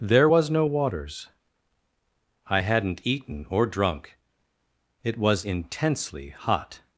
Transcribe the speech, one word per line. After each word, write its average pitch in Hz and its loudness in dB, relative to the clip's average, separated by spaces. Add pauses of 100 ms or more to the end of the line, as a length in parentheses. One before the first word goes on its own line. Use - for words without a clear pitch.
There 120 6
was 156 4
no 156 2
waters. 135 -4 (1160)
I 98 2
hadn't 95 0
eaten 95 -6
or 113 2
drunk. 92 -2 (840)
It 113 -4
was 104 2
intensely 87 -4
hot. - -4 (180)